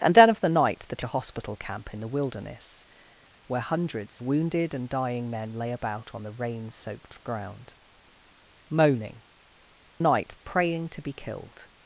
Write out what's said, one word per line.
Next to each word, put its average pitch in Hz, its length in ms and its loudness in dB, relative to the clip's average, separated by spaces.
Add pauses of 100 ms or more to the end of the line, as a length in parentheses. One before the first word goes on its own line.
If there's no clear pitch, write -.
And 170 140 4
then 226 160 12
of 214 100 -2
the 180 80 2
night 147 400 2
that - 160 -4
a 117 40 -6
hospital 117 460 -4
camp 104 380 -10
in 107 80 -8
the 110 80 -6
Wilderness, 117 760 -4 (600)
where 123 140 -2
hundreds 147 600 -4
wounded 160 540 0
and 123 140 -6
dying 123 420 -2
men 110 240 -6
lay 117 160 -4
about 107 420 -6
on 107 100 -10
the 107 80 -8
rain 117 380 -6
soaked - 540 -8
ground, 107 500 -8 (960)
moaning, 147 520 2 (760)
night, 139 460 2
praying 165 460 -2
to - 120 -10
be 139 100 -6
killed. - 560 -12 (180)